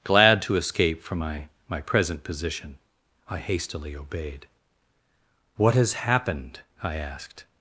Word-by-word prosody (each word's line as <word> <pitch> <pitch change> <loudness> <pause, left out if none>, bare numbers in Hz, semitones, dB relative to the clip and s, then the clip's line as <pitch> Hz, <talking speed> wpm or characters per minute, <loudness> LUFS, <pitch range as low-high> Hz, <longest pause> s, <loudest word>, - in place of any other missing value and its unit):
Glad 105 +1 +9
to - - 0
escape 80 0 +1
from 90 - -6
my 75 -2 -6 0.2
my - - -5
present - - 0
position, 70 -2 -7 0.5
I - - -6
hastily 75 -3 -5
obeyed. 70 0 -10 1.1
"What 110 +2 +5
has 120 -1 +2
happened?" 115 - 0 0.2
I 80 - -4
asked. 70 -3 -10
80 Hz, 125 wpm, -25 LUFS, 75-110 Hz, 1.1 s, Glad